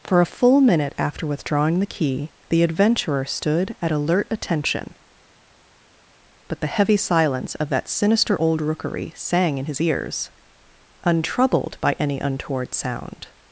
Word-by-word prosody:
For 180 - +3
a 175 - +6
full 250 +9 +4
minute 155 - +3
after 150 +1 -3
withdrawing 150 +3 0
the 195 - +1
key 145 -5 -3 0.2
the 165 0 +4
adventurer 165 - +2
stood 155 +9 -1
at 165 -1 -1
alert 160 +6 +1
attention; 170 -9 -2 1.5
but - - -6
the 150 - -1
heavy 205 +6 +3
silence 160 -8 +1
of 150 -1 -3
that - - -2
sinister 210 -2 +2
old 160 -1 +2
rookery 155 +1 -4
sang 175 -6 0
in 135 - -6
his 150 -1 -5
ears 160 -4 -1 0.7
untroubled 175 +10 +1
by - - +1
any 140 -2 -2
untoward 135 -2 -4
sound... - - -5
160 Hz, 140 wpm, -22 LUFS, 145-185 Hz, 1.5 s, a